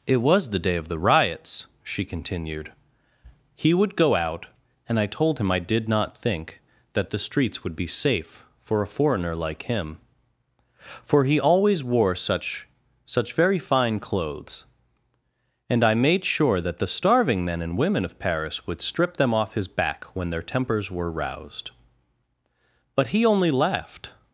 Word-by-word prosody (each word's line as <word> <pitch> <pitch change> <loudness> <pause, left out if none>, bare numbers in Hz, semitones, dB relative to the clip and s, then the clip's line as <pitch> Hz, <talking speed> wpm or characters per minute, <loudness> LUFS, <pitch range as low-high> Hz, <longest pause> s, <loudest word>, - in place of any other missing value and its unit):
"It 130 - +4
was 155 - +3
the 95 -2 -1
day 90 0 0
of 80 -2 -7
the 85 -1 -5
riots," - - +3 0.2
she - - -4
continued; 80 -3 -7 0.8
"he 155 - +3
would 200 +3 +2
go 165 -2 +4
out, 85 0 -3 0.4
and 115 -1 +1
I 105 - +3
told 155 +8 0
him 100 -4 0
I 90 - +2
did 110 +6 -1
not 110 -1 0
think 85 -9 -4 0.3
that - - -2
the - - -3
streets - - -1
would 80 - -6
be 90 - -4
safe - - 0 0.2
for 110 -1 0
a 100 - -3
foreigner 105 - 0
like 80 -1 -5
him: 90 -11 -4 1.0
for 145 -1 +4
he 145 +3 +3
always 190 +1 +4
wore 120 -7 +2
such 90 - -3 0.4
such 125 -2 -2
very 185 +3 +3
fine 125 -7 +1
clothes, - - -6 1.0
and 120 -1 +3
I 110 -1 +6
made 155 - +3
sure 145 - +2
that 85 -1 -5
the - - -1
starving 90 -2 +3
men 85 -1 -3
and 85 +1 -5
women - - +1
of - - -8
Paris 80 -1 -3
would - - -7
strip 175 +1 -1
them 130 -5 +2
off 110 0 0
his 105 -5 -3
back - - -3
when 90 -2 -4
their 85 0 -4
tempers 110 -3 -2
were 85 -2 -4
roused. 80 - -7 1.2
But 135 - +3
he 220 +3 +3
only 195 -6 +4
laughed. 150 +6 -1
110 Hz, 170 wpm, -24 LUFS, 85-145 Hz, 1.2 s, I